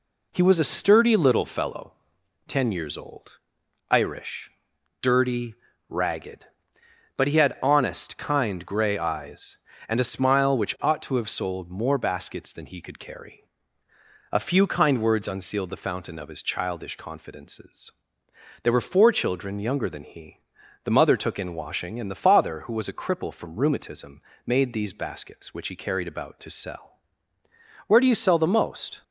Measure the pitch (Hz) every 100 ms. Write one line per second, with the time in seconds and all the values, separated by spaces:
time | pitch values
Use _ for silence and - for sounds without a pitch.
0 | _ _ _ - 180 170 151 - - 220
1 | 233 214 139 113 85 - 76 - - _
2 | _ _ _ _ - 135 123 90 76 71
3 | 69 - - _ _ _ _ _ _ 123
4 | 98 73 - - - _ _ _ _ _
5 | 127 127 127 123 120 104 _ _ _ 87
6 | 90 82 80 - - _ _ - _ _
7 | _ - 135 156 143 - 139 147 107 85
8 | - - - 147 117 92 85 104 107 101
9 | 82 78 71 73 - - _ - - 117
10 | 127 - 131 139 139 135 104 - 143 151
11 | - 131 107 - 98 92 87 92 123 139
12 | 107 90 - 90 - - 78 92 - 78
13 | - - - - _ _ _ _ _ _
14 | _ _ _ 104 - 180 196 - 151 127
15 | 110 110 101 95 - 104 92 87 98 92
16 | 87 80 73 76 - - 92 85 78 -
17 | - 80 - 73 71 - - - - _
18 | _ _ _ - - - 120 120 - 185
19 | 226 - 101 90 98 101 107 139 104 78
20 | 71 82 80 _ _ _ - _ - 117
21 | 156 123 120 104 90 82 76 - 87 117
22 | 104 95 185 196 98 80 - 113 104 -
23 | - 180 87 - 85 85 147 131 - 76
24 | 73 71 _ - - 127 127 113 104 -
25 | 80 73 - - - 87 - 90 - 95
26 | 87 76 71 - - - - 73 - _
27 | _ _ _ _ _ _ _ - - 220
28 | 262 233 - 170 160 214 82 - - -
29 | _